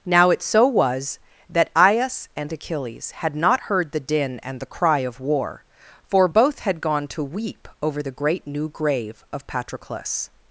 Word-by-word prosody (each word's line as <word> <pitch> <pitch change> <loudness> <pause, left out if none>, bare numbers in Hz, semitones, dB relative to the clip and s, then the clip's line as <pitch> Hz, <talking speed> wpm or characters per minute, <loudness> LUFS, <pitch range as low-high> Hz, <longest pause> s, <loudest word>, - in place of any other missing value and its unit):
Now 175 0 +7
it - - +1
so 215 +8 +5
was 135 - +1 0.3
that 170 -1 +2
Aias 230 +7 +5
and 150 +1 -6
Achilles 145 -6 -6
had 160 -2 -4
not 180 +12 +4
heard 185 -7 -1
the 155 - -2
din 135 -3 -1
and 130 0 -9
the 135 - -7
cry 155 0 +2
of 125 -1 -5
war, 140 +1 -2 0.4
for 190 -2 +4
both 240 - +4
had 185 -6 -2
gone 150 -2 -1
to 150 -1 -5
weep 200 +10 -7
over 150 -1 -2
the 135 - -6
great 150 +5 -2
new 145 +2 -4
grave 135 -8 -3
of - - -8
Patroclus. - - -5
155 Hz, 175 wpm, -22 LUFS, 140-180 Hz, 0.4 s, Now